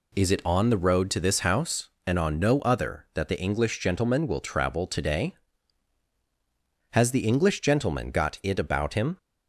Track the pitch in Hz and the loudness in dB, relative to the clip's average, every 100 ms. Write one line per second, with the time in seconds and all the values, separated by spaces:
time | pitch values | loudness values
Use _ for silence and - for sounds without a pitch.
0 | _ 98 92 98 85 87 113 107 90 90 | _ 0 2 2 2 2 2 2 2 2
1 | 95 - 90 - 87 104 165 - - _ | 0 -2 0 0 0 0 -2 -8 -10 _
2 | - 90 80 76 101 139 117 123 - - | -2 0 0 0 2 2 2 0 -2 -8
3 | _ - 78 92 92 104 113 - 95 90 | _ -6 -4 -4 -2 0 -2 -2 -4 0
4 | 120 131 151 71 - 76 65 80 90 - | 0 0 0 -4 -4 -2 -2 -2 -4 -4
5 | 76 76 156 - _ _ _ _ _ _ | -2 -2 -4 -8 _ _ _ _ _ _
6 | _ _ _ _ _ _ _ _ _ 113 | _ _ _ _ _ _ _ _ _ 2
7 | 120 127 107 131 190 - - 143 131 71 | 4 2 2 4 2 2 0 2 0 -2
8 | 60 85 76 - 95 95 78 71 73 - | -2 -2 -2 -2 -4 -2 0 -2 0 0
9 | 127 185 _ _ | -2 -4 _ _